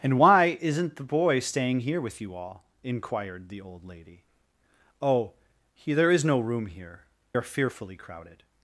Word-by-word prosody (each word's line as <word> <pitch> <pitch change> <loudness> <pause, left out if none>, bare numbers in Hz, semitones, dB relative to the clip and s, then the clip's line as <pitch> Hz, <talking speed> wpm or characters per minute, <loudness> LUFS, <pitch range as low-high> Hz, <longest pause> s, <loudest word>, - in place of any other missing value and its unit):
"And 135 -1 +1
why 175 +1 +7
isn't 165 0 -2
the 140 - -12
boy 145 0 +1
staying 125 0 -2
here 150 +8 -3
with 115 - -9
you 100 -4 -11
all?" 90 +1 -14 0.2
inquired 100 -7 -8
the 100 -1 -13
old 90 -2 -19
lady. 85 -1 -21 0.8
"Oh, 125 -6 0 0.4
he, 155 - -7
there 165 +3 +4
is 175 -3 +4
no 140 -5 +2
room 115 -2 -4
here. 85 -1 -18 0.3
Are 120 - 0
fearfully 120 -7 -5
crowded. 85 -1 -19
120 Hz, 165 wpm, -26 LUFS, 90-145 Hz, 0.8 s, why